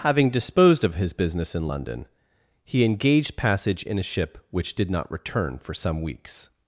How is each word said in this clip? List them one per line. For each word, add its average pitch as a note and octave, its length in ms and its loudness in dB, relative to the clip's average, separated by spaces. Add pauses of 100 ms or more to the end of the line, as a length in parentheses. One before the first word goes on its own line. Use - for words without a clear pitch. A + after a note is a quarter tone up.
Having C#3 300 4
disposed E3 520 4
of F2 120 0
his F2 180 0
business E2+ 400 -2
in D#2+ 160 -2
London, B1+ 380 -6 (580)
he B2 220 2
engaged C#3 500 2
passage G2 480 0
in G2+ 160 -4
a - 20 -2
ship - 360 -4 (120)
which - 240 -4
did G2 160 -2
not F2 220 -4
return E2 480 -6
for - 140 -12
some D#2+ 280 -4
weeks. - 480 -10 (200)